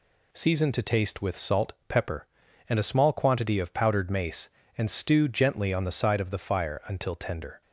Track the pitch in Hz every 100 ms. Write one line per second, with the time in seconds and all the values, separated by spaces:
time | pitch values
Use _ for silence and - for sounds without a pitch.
0 | _ _ _ - 165 156 151 120 107 113
1 | 107 - 95 - - 98 113 - _ 120
2 | - 78 - _ _ _ _ 110 - 131
3 | 151 - 135 123 110 104 87 - 113 104
4 | 90 95 85 - - _ _ - 110 -
5 | - 151 151 110 135 - 98 92 92 -
6 | 110 104 92 95 - 95 80 73 - 95
7 | - 85 - 85 71 - _